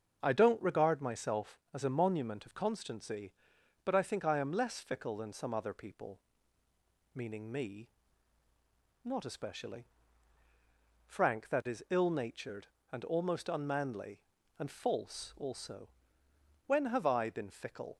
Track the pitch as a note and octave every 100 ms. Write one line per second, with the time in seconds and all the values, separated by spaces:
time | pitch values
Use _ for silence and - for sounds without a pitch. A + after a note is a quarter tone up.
0 | _ _ C#3+ B2+ A#3 A3+ F#3 E3 D#3 D3+
1 | C3 A2+ - G#2+ G#2 - _ C#3+ C3+ C3+
2 | F#3 F3 A#2 G#2+ - - G#3 A3+ - A2
3 | - G#2+ G2+ _ _ _ _ _ - F#3
4 | F#3 G3+ D#3+ D3 C#3 F3+ B3 - - E3
5 | B2+ G#2 A2 - C3 A2+ G#2 F#2 G#2+ -
6 | A2 F#2+ _ _ _ _ _ _ _ _
7 | _ C3 A#2 G#2+ A2 C3 A2 G2+ A2+ _
8 | _ _ _ _ _ _ _ _ _ _
9 | A#3+ C4 B2+ - G#2 G2+ A2 A2 A#2+ _
10 | _ _ _ _ _ _ _ _ _ _
11 | _ - E3 A2 - C3+ B2 A2 - F3+
12 | F3+ D#3 A#2 - A2+ G2+ - _ _ B2
13 | A#2+ E3 F3+ E3+ - D#3+ C#3+ C#3+ C#3 G#2
14 | G2+ G2+ _ _ _ - D3 - B3 D3+
15 | - - - - C#3+ A#2+ - G2 G#2 _
16 | _ _ _ _ _ _ - C#4+ C4+ A#3+
17 | D#3 B2 A2+ A2+ G2+ - - - A#2+